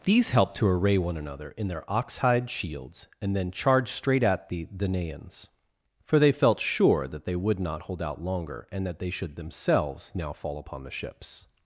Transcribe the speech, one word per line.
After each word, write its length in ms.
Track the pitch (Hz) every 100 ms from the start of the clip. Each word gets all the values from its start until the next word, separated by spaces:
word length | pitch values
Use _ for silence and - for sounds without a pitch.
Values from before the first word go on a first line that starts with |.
These 280 | - 220 240
helped 260 | 127 95 -
to 100 | 101
array 300 | 90 101 98
one 180 | 87
another 360 | 82 73 71 73
in 160 | - 101
their 220 | 82 -
ox 280 | 104 - -
hide 320 | 127 123 123
shields, 580 | - 87 73 64 - - _
and 140 | 98
then 160 | 98 92
charged 420 | - 139 131 123
straight 300 | - - 131
at 260 | 113 92 -
the 160 | 87
Danaans, 840 | 82 92 95 92 85 73 - - - _ _ _ _ _
for 160 | _ 156
they 140 | 147
felt 280 | - 127 104
sure 480 | - - 180 82 65
that 180 | 76
they 100 | -
would 240 | 90 101 95
not 240 | 87 78
hold 180 | - 87
out 200 | 80 -
longer 460 | 87 92 80 60 -
and 140 | 95 95
that 100 | 82
they 140 | 92
should 240 | - 82
themselves 760 | 76 80 - - 143 73 65 -
now 180 | 95 78
fall 240 | 76 76 73
upon 260 | - 67
the 80 | 67
ships. 560 | - 69 - - - - _